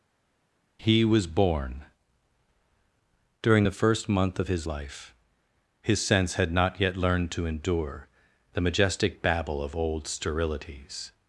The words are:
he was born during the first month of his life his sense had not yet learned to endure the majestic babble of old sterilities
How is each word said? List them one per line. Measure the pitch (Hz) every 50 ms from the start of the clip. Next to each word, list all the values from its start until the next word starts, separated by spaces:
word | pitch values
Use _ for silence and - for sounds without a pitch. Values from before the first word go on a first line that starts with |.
| _ _ _ _ _ _ _ _ _ _ _ _ _ _ _ _
he | - 113 110 113 113
was | 110 110 110 92
born | 82 80 104 98 90 80 73 67 64 64 69 - - _ _ _ _ _ _ _ _ _ _ _ _ _ _ _ _ _ _ _ _ _ _ _ _ _ _ _ _ _ _
during | - 117 110 107 104
the | 101
first | 92 - - 110 113 - -
month | - 104 92 95 95 - -
of | 92
his | 90 92 85 78
life | 80 76 73 71 69 - - - - _ _ _ _ _ _ _ _ _ _ _ _ _ _
his | _ - 107 - -
sense | - 110 95 92 87 -
had | - 92 82
not | 85 90 90 92 - -
yet | 98 92 85
learned | 92 90 90 90 90 87 85
to | - - 85
endure | 80 80 76 - 92 87 82 78 71 65 67 - _ _ _ _ _ _ _ _ _ _
the | -
majestic | 87 87 80 - 101 95 - - 110 95 - - -
babble | 90 85 85 80 85 76 71 71
of | 73 80
old | 82 82 80 80 80 78 -
sterilities | - - - 87 76 80 82 78 76 73 - - 67 69 71 - - - - - _ _ _